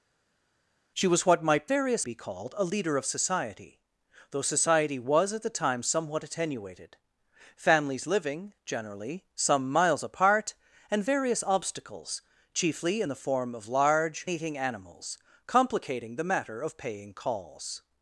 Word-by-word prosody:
She 190 - +3
was 175 +1 +4
what 170 -2 +6
might 155 -2 +3
various 270 -4 +1
be 120 - -3
called 125 +2 -11
a 200 - +2
leader 175 -6 -1
of - - -4
society, 170 - -1 0.5
though 140 - -3
society 150 -2 +4
was 155 - +3
at 220 - -5
the 225 - -4
time 125 - -1
somewhat 155 +2 0
attenuated, 140 - -7 0.6
families 145 -4 +3
living, 190 +1 -2
generally, 110 - -7
some 135 -3 +3
miles 170 +4 +4
apart, 205 +3 +3 0.4
and 210 0 +1
various 265 -2 +1
obstacles, 190 0 -3 0.3
chiefly 175 +5 0
in - - -1
the 135 -2 -7
form 125 -3 -2
of 115 -1 -12
large, 155 +6 +2
eating 160 -4 -4
animals, 110 -10 -6 0.3
complicating 125 - +1
the 160 +4 -4
matter 110 -11 -2
of 160 - -6
paying 100 -1 -9
calls. - - -7
155 Hz, 140 wpm, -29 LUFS, 130-185 Hz, 0.6 s, what